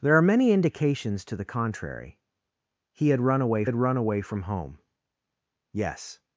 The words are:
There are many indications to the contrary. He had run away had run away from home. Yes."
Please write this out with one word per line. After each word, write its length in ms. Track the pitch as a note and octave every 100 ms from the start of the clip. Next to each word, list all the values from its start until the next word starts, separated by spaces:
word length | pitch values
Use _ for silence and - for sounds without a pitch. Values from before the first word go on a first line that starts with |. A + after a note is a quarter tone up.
There 140 | C#3 D#3+
are 100 | F3
many 240 | A3+ B3+
indications 720 | G3 E3+ - D3 C#3 A#2 G2+
to 100 | -
the 100 | G2
contrary. 720 | G2 A#2+ A2+ G#2 D2 B1 B1+ _ _ _ _ _ _ _ _
He 180 | _ D3+
had 120 | C3+
run 180 | B2+ C3+
away 260 | B2 A2
had 120 | G#2+ A#2
run 180 | B2+
away 280 | C3 A2 G#2
from 280 | G2 G#2 F2+
home. 300 | G2 C#2+ D2 _ _ _ _ _ _ _ _ _
Yes." 480 | G2+ F#2 - - - _